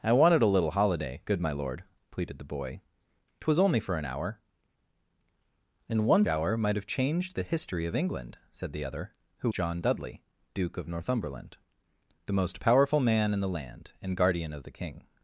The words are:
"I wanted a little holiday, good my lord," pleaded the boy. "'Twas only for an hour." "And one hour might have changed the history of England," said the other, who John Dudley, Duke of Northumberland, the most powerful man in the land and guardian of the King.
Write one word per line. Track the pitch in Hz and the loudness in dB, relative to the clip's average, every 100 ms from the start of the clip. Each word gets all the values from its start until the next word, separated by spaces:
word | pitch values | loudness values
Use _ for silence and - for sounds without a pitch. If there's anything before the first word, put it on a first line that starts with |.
"I | 110 | 4
wanted | 123 165 165 | 6 6 6
a | 110 | 6
little | 95 82 | 6 4
holiday, | 95 104 85 69 65 | 4 2 2 -2 -6
good | - 95 | -2 0
my | 82 | 0
lord," | 71 69 65 - _ _ | 0 -2 -6 -12 _ _
pleaded | - 87 69 | -6 -6 -6
the | |
boy. | 73 71 67 67 _ _ _ _ _ _ | -8 -6 -6 -8 _ _ _ _ _ _
"'Twas | - 151 | 0 2
only | 190 127 | 4 2
for | - 82 | 0 -2
an | |
hour." | 69 65 87 113 _ _ _ _ _ _ _ _ _ _ _ _ _ _ - | -2 -4 -4 -6 _ _ _ _ _ _ _ _ _ _ _ _ _ _ -2
"And | 113 107 | 0 4
one | 185 202 | 4 4
hour | 78 82 113 | 2 0 0
might | 107 104 | 0 0
have | - | -2
changed | - 131 165 180 - | -2 0 -2 -4 -6
the | |
history | 92 160 - 87 82 | -2 -2 -2 -2 -2
of | 107 | -2
England," | 180 85 60 - _ | -2 -4 -8 -16 _
said | - 78 | -8 -6
the | 76 | -4
other, | 69 73 90 _ _ _ | -6 -6 -10 _ _ _
who | 117 | -4
John | 101 85 85 | -2 -2 0
Dudley, | 113 127 69 - _ _ _ | -2 -2 -6 -12 _ _ _
Duke | - 87 90 | -4 -2 -2
of | 80 | -6
Northumberland, | 85 85 127 80 65 - - _ _ _ _ _ _ - | -6 -2 -2 -4 -8 -14 -20 _ _ _ _ _ _ -2
the | |
most | 98 92 - | 0 0 0
powerful | 120 127 139 151 | 2 4 4 2
man | 123 110 107 | 2 2 0
in | 101 | 0
the | 98 | -2
land | 85 65 57 - _ | -4 -8 -14 -18 _
and | 92 90 | -6 2
guardian | 92 85 80 | 2 2 -4
of | 73 | -8
the | 69 | -12
King. | - 85 - - _ | -10 -10 -10 -20 _